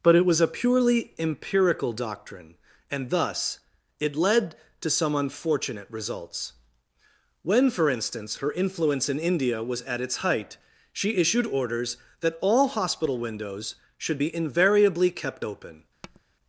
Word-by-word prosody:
But 170 -1 +8
it 175 +1 +6
was 170 -2 +4
a 165 - +6
purely 245 +1 +2
empirical 165 -2 +1
doctrine, 105 -7 -9 0.3
and 135 -3 -4
thus - - 0 0.4
it 150 -1 -1
led 190 +1 +3 0.3
to 160 - -2
some 150 -1 +2
unfortunate 140 - -2
results. 110 -2 -6 0.9
When, 245 - +4
for 160 -9 +2
instance, 115 -3 -3
her 145 +2 -2
influence 165 -8 0
in 140 +2 -1
India 135 -10 0
was 120 +1 -4
at 125 0 -4
its 130 0 -2
height, - - -1 0.3
she 205 0 -1
issued 225 +8 +4
orders 120 - -2 0.2
that 165 0 0
all 245 +8 +5
hospital 160 - -1
windows 105 -3 -6 0.2
should 155 -3 -3
be 150 +3 -1
invariably 180 +3 +4
kept 155 -6 -6
open. 85 -6 -10
155 Hz, 140 wpm, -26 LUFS, 125-180 Hz, 0.9 s, But